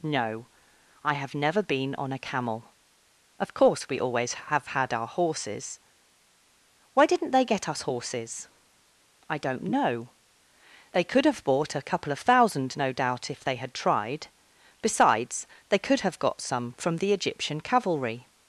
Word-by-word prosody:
"No. 120 -6 -2 0.6
I 150 +1 +2
have 140 -1 -6
never 150 +8 +2
been 140 -7 -2
on 140 -1 -5
a 135 - -4
camel. 120 -4 -5 0.6
Of - - -4
course - - +5
we - - -3
always 120 -1 0
have 150 -1 -2
had 130 -2 +1
our 115 0 -2
horses." 165 +6 -3 1.2
"Why 280 +2 +9
didn't 340 0 +1
they 260 -1 +5
get 215 -8 0
us 155 - -4
horses?" 120 -2 -5 0.8
"I 155 - -1
don't 130 -3 -4
know. 125 - -1 0.8
They 180 - +4
could 265 - +3
have 300 - +3
bought 140 +3 +1
a 145 - -3
couple 165 -3 -3
of 140 - -9
thousand, 210 - +4
no 135 -2 0
doubt, 125 0 -2
if 145 - -10
they 135 -2 0
had 130 +1 -10
tried; - - 0 0.5
besides, - - +3 0.2
they 205 - +4
could 275 +6 +2
have 190 -7 -2
got - - -1
some 120 0 -3
from 175 -2 -1
the 195 +4 +1
Egyptian 160 -6 -1
cavalry. 155 - 0
145 Hz, 160 wpm, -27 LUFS, 125-185 Hz, 1.2 s, Why